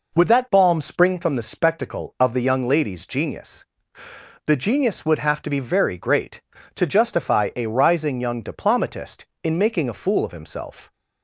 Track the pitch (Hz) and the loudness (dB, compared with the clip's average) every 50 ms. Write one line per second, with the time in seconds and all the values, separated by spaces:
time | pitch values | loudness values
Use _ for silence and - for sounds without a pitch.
0 | _ _ _ 165 170 160 208 254 247 - - 196 185 180 170 160 - - - - | _ _ _ 2 4 6 4 2 4 4 4 6 6 6 4 0 -2 -6 2 4
1 | 180 185 185 175 - 165 143 120 110 - - _ - 165 160 - 139 - - 92 | 4 4 4 -2 -2 -2 -2 -2 -4 -6 -4 _ 0 0 2 0 -8 -6 -6 -8
2 | 80 78 _ _ 131 123 117 127 120 131 131 131 127 120 139 160 143 107 92 85 | -8 -8 _ _ 0 0 0 0 0 2 0 0 2 0 0 0 0 -2 -6 -8
3 | - - - 131 160 156 95 64 - - - - - _ _ _ _ _ _ - | -10 -6 -4 -4 -4 -4 -6 -10 -12 -16 -18 -18 -20 _ _ _ _ _ _ -20
4 | - - - - - - - _ _ - 151 131 - 196 247 294 277 226 - - | -20 -20 -18 -20 -20 -20 -20 _ _ 0 0 0 2 0 0 2 0 0 -2 -2
5 | - 160 156 - 131 151 147 - - 151 143 139 127 117 165 196 185 113 92 87 | 0 0 0 2 2 -2 -2 -2 -4 -4 -4 -4 -2 -2 0 0 0 0 -2 -4
6 | - 117 143 131 - - - - _ _ _ - - - _ - 180 139 156 202 | -2 0 0 0 0 -4 -14 -20 _ _ _ -20 -20 -18 _ -2 -2 2 2 2
7 | 233 - - 175 - - 120 107 107 98 - 123 117 110 110 123 139 165 175 160 | 2 2 0 -4 0 2 2 2 2 0 -2 -4 -4 -2 2 4 4 4 4 2
8 | 151 151 131 123 123 120 120 120 107 104 - - - 202 240 240 165 - - - | 0 -2 -2 -2 -2 -2 -4 -4 -6 -8 -12 -2 0 0 2 2 0 -2 -4 -8
9 | 64 - - - - _ _ _ - 165 160 170 202 226 - 180 143 123 104 - | -8 -10 -12 -14 -16 _ _ _ -4 -2 0 2 0 0 0 0 -2 -2 -4 -4
10 | - 185 214 180 117 87 - 82 76 - - - 52 50 - - - _ _ _ | -2 0 0 0 0 -2 -6 -10 -12 -10 -10 -10 -10 -10 -14 -20 -20 _ _ _
11 | _ _ _ _ | _ _ _ _